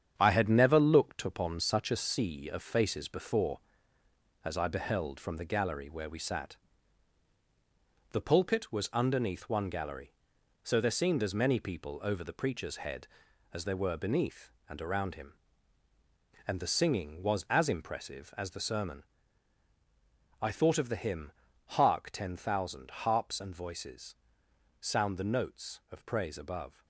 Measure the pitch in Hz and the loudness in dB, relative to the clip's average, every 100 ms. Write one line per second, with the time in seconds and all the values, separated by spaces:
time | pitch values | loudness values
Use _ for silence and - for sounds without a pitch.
0 | _ - 101 95 107 113 127 151 151 156 | _ 4 6 6 6 8 8 8 8 6
1 | - - 95 - 87 85 - 107 - 117 | 6 -4 -6 -2 -2 -2 0 0 0 -2
2 | - - 98 71 71 87 - 117 - - | -2 -2 -2 -4 -8 -8 -2 2 2 -2
3 | 71 - - 113 82 67 _ _ _ _ | -8 -10 0 0 0 -4 _ _ _ _
4 | _ _ _ _ 82 82 87 82 - 104 | _ _ _ _ -6 -2 0 -2 -2 -2
5 | 76 69 - 82 82 104 95 73 71 80 | -2 -6 -8 -6 -2 0 0 -2 -8 -8
6 | 78 80 - 87 69 - _ _ _ _ | -8 -8 -4 -4 -6 -16 _ _ _ _
7 | _ _ _ _ _ _ _ _ _ _ | _ _ _ _ _ _ _ _ _ _
8 | _ 110 - 165 180 220 - 104 - 113 | _ -4 4 4 6 0 0 -4 -2 0
9 | 127 131 113 90 - 107 95 85 73 67 | 2 2 -2 -4 -2 -2 -2 -4 -6 -8
10 | 73 _ _ _ _ _ - 117 113 - | -14 _ _ _ _ _ 0 2 2 2
11 | 180 156 104 104 131 123 - 85 73 71 | 2 2 0 2 2 2 0 -8 -8 -6
12 | 104 98 85 - 135 - 85 - 73 65 | -4 -2 -6 -4 -4 -2 -6 -6 -8 -8
13 | - - _ _ _ 85 90 95 95 80 | -12 -20 _ _ _ -8 -4 -2 0 0
14 | 95 147 143 - - _ _ 73 82 98 | 0 0 -2 -6 -20 _ _ -8 -4 -2
15 | 98 73 69 _ _ _ _ _ _ _ | -2 -8 -16 _ _ _ _ _ _ _
16 | _ _ _ - - 95 87 - 170 113 | _ _ _ -12 -6 -6 -4 2 2 2
17 | 73 78 101 104 - 131 151 87 - 71 | -2 -4 0 0 2 2 2 -2 -4 -10
18 | - 69 - - 98 95 - 107 95 71 | -8 -14 -12 -8 -8 -6 -4 -4 -4 -8
19 | - _ _ _ _ _ _ _ _ _ | -18 _ _ _ _ _ _ _ _ _
20 | _ _ _ _ 107 - 160 151 120 110 | _ _ _ _ -4 2 2 2 -2 -4
21 | 113 85 73 _ _ _ _ - 131 82 | -4 -4 -8 _ _ _ _ 4 4 4
22 | - - 95 90 - 101 90 71 65 - | -4 -8 -6 -4 -2 -2 -2 -8 -14 -4
23 | 117 113 - - 98 87 90 85 69 64 | 2 2 0 -8 -8 -8 -8 -8 -12 -14
24 | - - _ _ _ _ _ _ - 120 | -18 -20 _ _ _ _ _ _ 0 2
25 | 101 92 98 123 90 - - - _ - | 2 0 0 0 -2 -6 -14 -16 _ -18
26 | - 113 82 73 76 90 67 _ | -4 -2 -2 -6 -8 -8 -8 _